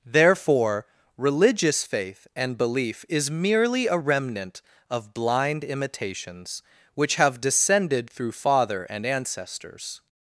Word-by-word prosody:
Therefore 140 - +4 0.3
religious 150 - +3
faith 95 +1 -6
and 130 -1 -4
belief 120 -1 -2
is 150 -3 0
merely 220 +9 +1
a 175 - +1
remnant 135 - -2 0.3
of 115 -4 -7
blind 130 +6 -1
imitations 95 -11 -7 0.3
which 150 +2 +1
have 140 -6 +3
descended 135 -3 +3
through 120 -3 -7
father 125 -10 +1
and 105 +4 -8
ancestors. 130 -1 -6
135 Hz, 110 wpm, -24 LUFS, 115-150 Hz, 0.3 s, Therefore